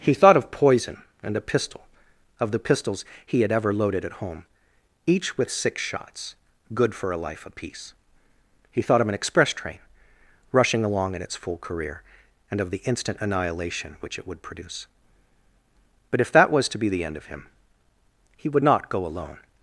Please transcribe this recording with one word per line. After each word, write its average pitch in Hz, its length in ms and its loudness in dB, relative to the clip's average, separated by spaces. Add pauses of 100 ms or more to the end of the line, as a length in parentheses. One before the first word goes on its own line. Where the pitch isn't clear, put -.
He 143 120 4
thought 196 200 10
of 127 140 2
poison, - 480 4 (240)
and 104 160 -4
a 110 40 -2
pistol, - 460 -4 (520)
of 117 120 -2
the 113 60 -2
pistols 110 480 0 (180)
he - 180 0
had 104 100 2
ever 107 200 0
loaded 101 320 0
at 90 100 -10
home, 82 320 -12 (600)
each 180 320 0
with 127 140 -2
six - 280 -4
shots, - 540 -10 (400)
good 110 220 0
for 95 160 -6
a 87 60 -4
life 80 280 -10
apiece. - 480 -16 (800)
He 117 100 0
thought 120 200 4
of 110 60 2
an 104 60 -2
express - 400 2
train, - 240 -10 (760)
rushing 123 320 4
along 95 300 0
in 87 80 -8
its - 140 -10
full 87 240 -8
career, 78 420 -8 (480)
and 104 100 -4
of 92 120 -2
the 95 120 -6
instant 117 380 -4
annihilation 87 760 -4
which - 180 -12
it - 80 -14
would 90 160 -12
produce. - 460 -14 (1200)
But 127 100 0
if 120 120 0
that 170 180 6
was 139 200 2
to 110 100 -6
be 107 100 0
the 90 140 -2
end 78 120 -6
of 76 100 -14
him, 73 180 -14 (920)
he - 140 -6
would 143 160 2
not 135 260 4
go 95 160 -2
alone. 80 340 -8 (240)